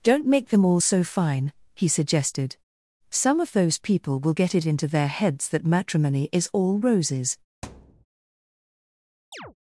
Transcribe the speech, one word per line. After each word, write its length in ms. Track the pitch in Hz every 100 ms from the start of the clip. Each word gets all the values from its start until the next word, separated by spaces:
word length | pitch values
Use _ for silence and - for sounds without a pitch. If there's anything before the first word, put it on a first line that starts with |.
"Don't 220 | 226 277
make 240 | 269 277 -
them 160 | 208
all 160 | 185 175
so 240 | - 190
fine," 500 | 175 - 165 135 139 - -
he 140 | - 170
suggested. 680 | - 151 160 139 - 131 - _ _ _ _ _
"Some 300 | - 254 311
of 100 | 330
those 280 | 208 175 -
people 420 | - 185 - 135
will 140 | 151
get 220 | 156 180
it 120 | 185 160
into 220 | 151 147
their 200 | 156 143
heads 400 | - 208 139 -
that 160 | 156 160
matrimony 640 | 175 190 165 147 139 143
is 160 | 180 -
all 280 | 202 185 202
roses." 580 | 247 208 156 131 127 - _ _ - - - _ _ _ _ _ _ _ _ _ _ _ _ _ _ 1077 - - _